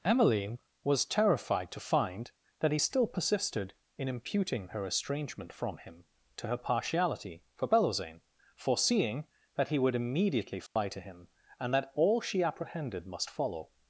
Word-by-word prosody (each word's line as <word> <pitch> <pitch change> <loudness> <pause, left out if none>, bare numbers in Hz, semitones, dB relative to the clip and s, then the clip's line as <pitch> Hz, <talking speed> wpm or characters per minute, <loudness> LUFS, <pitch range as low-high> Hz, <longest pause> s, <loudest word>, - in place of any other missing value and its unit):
Emmeline 120 - +4 0.3
was 140 -2 +4
terrified 210 - +2
to - - -9
find 95 +6 0 0.3
that 155 - +3
he 150 - +2
still 245 - +3
persisted 185 - 0 0.2
in 135 - -3
imputing 125 - -2
her 100 -1 -4
estrangement 140 +8 -2
from - - -5
him 85 +1 -17 0.3
to - - -6
her 120 +2 -1
partiality 125 - -1
for - - -3
Bellozane; 80 0 +2 0.3
foreseeing 155 - +2 0.3
that 140 - +1
he 150 -2 +2
would 130 -1 +3
immediately 120 - 0
fly 105 +3 -2
to 95 - -6
him, 90 -3 -16 0.3
and 125 +2 -2
that 135 0 +1
all 205 +10 +5
she 190 -5 0
apprehended 150 - -4
must 90 -2 -4
follow. 80 -1 -4
130 Hz, 150 wpm, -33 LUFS, 100-170 Hz, 0.3 s, all